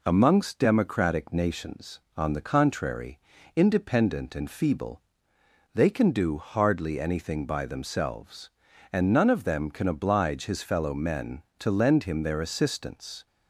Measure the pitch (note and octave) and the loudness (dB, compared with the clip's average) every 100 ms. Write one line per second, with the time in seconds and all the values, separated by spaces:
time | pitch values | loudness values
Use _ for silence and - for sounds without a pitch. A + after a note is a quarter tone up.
0 | - F2+ C3 G3 - - A#2 A2 G#2 - | 4 6 6 4 0 0 2 4 0 0
1 | F2 E2 - E2+ F2 - - - - - | 0 0 -2 -2 -2 -4 -12 -14 -18 -20
2 | _ - D#2 D2 - D3 D3 - C2+ A#1+ | _ -4 -2 -2 0 2 2 0 -6 -6
3 | B1 C#2 _ - - - G3+ G#3 - A#2+ | -10 -16 _ -20 -6 2 2 2 0 2
4 | A2 C#2+ C2 C#2+ D2 - D3+ F2+ A#1 A#1 | 2 0 -6 -8 -8 -2 -2 -2 -4 -12
5 | _ _ _ _ _ _ _ - E3 - | _ _ _ _ _ _ _ 2 2 6
6 | G#3+ A2 E2+ D#2 - A2 G#2 F2+ D#2+ C#2+ | 2 4 0 -2 -4 2 2 2 -2 -4
7 | D#2+ F2 - D#2 C2+ D2+ C2+ C2+ C2+ - | -2 -2 -4 -6 -4 -4 -4 -8 -6 -4
8 | C#2+ A1+ - - - _ _ - - F#2 | -4 -6 -16 -20 -20 _ _ -20 -6 0
9 | F#2 B2 G#3+ A3+ F#2+ D2+ D2+ - F#2+ D2+ | 4 4 4 2 0 -2 -4 -4 -4 -2
10 | F#2+ G#2 E2 C#2 - F#2 - F2+ D2+ C#2+ | 0 2 0 -4 -6 -8 -4 -2 -2 -4
11 | E2 D2+ A#1 C2 _ _ A#2 G2 B2 D3+ | -4 -4 -6 -12 _ _ -2 2 4 2
12 | G2+ D#2 D#2 D2+ E2 - D3 - - - | 2 -4 -2 -4 -6 -2 -2 -2 -12 -16
13 | - - _ _ | -18 -18 _ _